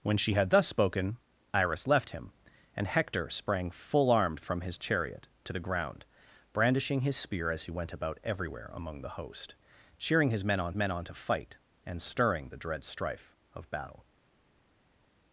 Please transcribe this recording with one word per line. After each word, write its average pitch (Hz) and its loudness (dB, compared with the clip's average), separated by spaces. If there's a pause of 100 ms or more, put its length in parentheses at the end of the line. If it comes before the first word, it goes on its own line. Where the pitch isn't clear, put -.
When 107 2
she 107 2
had 98 4
thus 190 6
spoken 98 2 (360)
Iris 90 2
left 131 2
him, 65 -10 (440)
and 101 -2
Hector - 0
sprang 90 -2
full 139 2
armed 95 4
from 90 -2
his 87 -6
chariot - -2 (160)
to - -8
the 90 -4
ground, 82 -4 (480)
brandishing 131 4
his 135 0
spear 82 0
as 80 0
he 85 -8
went 85 -4
about 80 -6
everywhere 90 -4
among 78 -8
the - -10
host, - -12 (440)
cheering 156 4
his 101 0
men 101 2
on 87 -2
men 101 0
on 87 -2
to 85 -12
fight, - -4 (280)
and 90 -6
stirring 87 0
the 69 -14
dread 76 -6
strife - -8 (200)
of 85 -12
battle. - -8 (1300)